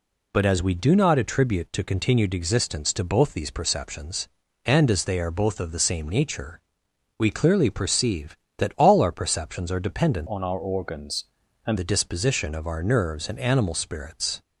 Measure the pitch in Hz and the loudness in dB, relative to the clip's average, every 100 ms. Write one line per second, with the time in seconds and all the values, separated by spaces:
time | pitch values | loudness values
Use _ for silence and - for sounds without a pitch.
0 | _ _ _ 101 98 92 95 87 127 196 | _ _ _ 2 2 2 0 2 4 4
1 | 190 147 110 - 131 92 - - - 95 | 4 2 0 0 2 0 -4 -6 -4 -2
2 | - 123 101 90 82 120 - 78 76 - | 2 2 2 0 0 0 0 -4 -4 -4
3 | 87 98 143 - 76 - 82 - 69 - | 0 2 2 -2 -8 -6 -4 -4 -6 -12
4 | 76 - - _ _ _ - 147 143 95 | -10 -10 -10 _ _ _ 2 4 4 2
5 | - 92 85 82 107 - 82 82 - 87 | 0 -2 -2 0 -2 -2 -6 -2 -2 -2
6 | 76 104 156 - 76 - _ _ _ _ | -2 -2 -2 -4 -12 -16 _ _ _ _
7 | _ _ 110 - 156 202 120 - 95 - | _ _ 0 4 2 4 2 0 -2 0
8 | 123 87 76 - _ - - - 160 208 | 0 -2 -8 -18 _ -4 -4 4 6 6
9 | 92 - 90 - - - 87 92 95 - | 4 0 -4 -4 -4 -8 -4 -2 -2 0
10 | 165 92 82 98 92 92 95 95 87 78 | 0 0 -4 -4 -4 -4 -2 -4 -4 -10
11 | 73 - - _ _ _ - 104 90 104 | -8 -10 -10 _ _ _ -2 -2 0 -2
12 | - 87 120 - 78 78 82 80 90 127 | -2 -2 -2 -2 -4 -6 -6 -4 0 2
13 | 85 80 - 113 120 135 95 85 - 80 | 0 -4 -8 -4 0 2 0 -4 -8 -10
14 | 80 - - - _ _ | -12 -8 -8 -8 _ _